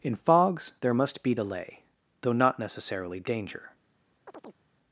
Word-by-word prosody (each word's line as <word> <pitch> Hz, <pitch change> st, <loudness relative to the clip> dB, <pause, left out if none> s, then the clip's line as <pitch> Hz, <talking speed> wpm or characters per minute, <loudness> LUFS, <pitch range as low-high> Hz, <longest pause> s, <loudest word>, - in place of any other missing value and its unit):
In 125 Hz, -6 st, -2 dB
fogs 170 Hz, -, +4 dB
there 125 Hz, -2 st, +1 dB
must 135 Hz, +3 st, 0 dB
be 125 Hz, -2 st, +1 dB
delay, 100 Hz, -5 st, -6 dB, 0.4 s
though 120 Hz, -, 0 dB
not 130 Hz, +2 st, +4 dB
necessarily 95 Hz, -4 st, -5 dB
danger. 105 Hz, 0 st, -7 dB
120 Hz, 120 wpm, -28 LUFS, 100-130 Hz, 0.4 s, fogs